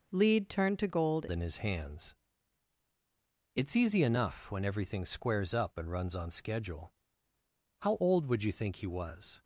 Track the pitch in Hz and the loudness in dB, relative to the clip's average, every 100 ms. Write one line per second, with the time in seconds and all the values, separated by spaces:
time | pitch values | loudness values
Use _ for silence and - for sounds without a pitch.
0 | _ 185 214 220 196 - 190 202 196 170 | _ 4 6 6 2 0 0 0 0 2
1 | 160 160 - 85 85 - 107 87 71 78 | 2 0 -2 -2 -2 -2 -2 -2 -6 -8
2 | - _ _ _ _ _ _ _ _ _ | -12 _ _ _ _ _ _ _ _ _
3 | _ _ _ _ _ - 139 233 240 208 | _ _ _ _ _ -4 0 2 4 4
4 | 127 120 104 - - 98 98 101 95 101 | 4 4 0 -4 -8 -2 0 0 -2 -2
5 | 90 - 123 107 95 117 98 - 82 90 | -4 -2 0 0 0 0 -2 -4 -4 -2
6 | 92 90 87 - - 110 101 80 82 _ | -2 -4 -4 -4 -4 -4 -4 -10 -12 _
7 | _ _ _ _ _ _ _ _ 202 214 | _ _ _ _ _ _ _ _ -2 2
8 | 180 180 139 117 104 - 104 92 95 90 | 4 4 4 0 0 -2 -4 -4 -6 -4
9 | 85 80 - - | -6 -6 -8 -6